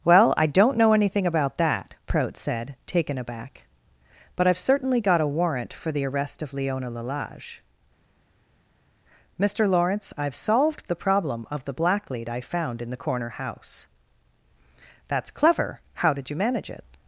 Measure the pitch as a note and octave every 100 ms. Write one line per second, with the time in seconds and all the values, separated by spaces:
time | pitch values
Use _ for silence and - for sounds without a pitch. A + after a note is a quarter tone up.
0 | E3 F3+ A#3 - D#3 F3+ A#3 A3+ A3+ G#3+
1 | G3+ G#3 F#3 D#3+ C#3 - E3 G#2+ - -
2 | - E3 A#2+ - - A#2 A#2+ C3+ - F3+
3 | D#3+ C3 B2 A#2 A#2+ - _ _ _ _
4 | _ - - - F3+ F3+ - C#4 C4 B3
5 | G#3 E3+ D3+ D3 F3 C3+ A#2 - E3 D3
6 | C3+ C#3 C#3 - C#3+ C3+ C3+ C3 B2+ A#2
7 | A#2+ C#3+ A2+ - - - _ _ _ _
8 | _ _ _ _ _ _ _ _ _ _
9 | _ _ _ - G3+ - G3+ F3+ F3 G#3
10 | - - D3 - - A3+ D#4 D4+ - F3
11 | G3 G3 E3 A#2 A2+ D3 - C3 E3+ G3+
12 | - B2 A#2 A#2+ - E3+ D3+ A#2 A#2+ B2
13 | - B2 A#2 - C3 - - - - _
14 | _ _ _ _ _ _ _ _ - -
15 | _ C#3 - - D#4 D#4+ G#2 - _ -
16 | E3 C#3 C3 D3 A3 B3+ - - - -